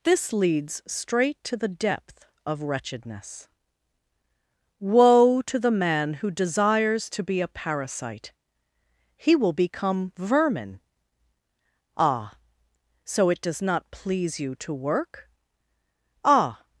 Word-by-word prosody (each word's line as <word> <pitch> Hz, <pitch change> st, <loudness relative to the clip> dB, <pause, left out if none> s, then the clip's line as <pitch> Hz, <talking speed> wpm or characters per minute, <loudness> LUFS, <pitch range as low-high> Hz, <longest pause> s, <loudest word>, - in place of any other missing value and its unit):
This 345 Hz, -6 st, +2 dB
leads 160 Hz, -7 st, 0 dB
straight 255 Hz, +5 st, -1 dB
to 245 Hz, -, -4 dB
the 225 Hz, -1 st, -3 dB
depth 195 Hz, +1 st, -5 dB, 0.2 s
of 150 Hz, 0 st, -5 dB
wretchedness. 120 Hz, -7 st, -8 dB, 1.3 s
Woe 245 Hz, +4 st, +7 dB
to 260 Hz, -, -3 dB
the 245 Hz, 0 st, +2 dB
man 160 Hz, -8 st, 0 dB
who 205 Hz, +8 st, -5 dB
desires 210 Hz, +5 st, +1 dB
to 205 Hz, -, -5 dB
be 190 Hz, -2 st, -2 dB
a 180 Hz, -, -2 dB
parasite! 130 Hz, -9 st, -7 dB, 0.8 s
He 325 Hz, -, +4 dB
will 205 Hz, -, +1 dB
become 185 Hz, +2 st, -2 dB
vermin! 195 Hz, -, 0 dB, 1.2 s
Ah! -, -, 0 dB, 0.7 s
So 195 Hz, -4 st, +2 dB
it 175 Hz, -, -1 dB
does 170 Hz, -2 st, -5 dB
not 180 Hz, -4 st, -2 dB
please 185 Hz, -5 st, -4 dB
you 135 Hz, -3 st, -6 dB
to 155 Hz, -, -9 dB
work? 150 Hz, -, -5 dB, 0.9 s
Ah! -, -, +4 dB
185 Hz, 115 wpm, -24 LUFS, 150-225 Hz, 1.3 s, Woe